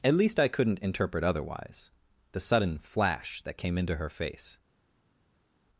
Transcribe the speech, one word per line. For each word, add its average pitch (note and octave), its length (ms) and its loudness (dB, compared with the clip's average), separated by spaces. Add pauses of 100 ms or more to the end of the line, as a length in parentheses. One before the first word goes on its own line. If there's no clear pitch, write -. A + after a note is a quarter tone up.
At C#3 120 4
least G#3 240 4
I C#3+ 80 4
couldn't A2 320 2
interpret F#2 440 0
otherwise - 680 -4 (400)
the G2 80 -6
sudden F#2+ 380 2
flash - 640 -2
that D2+ 160 -10
came F2 200 -2
into E2 200 0
her D#2 120 -4
face. - 480 -6 (1200)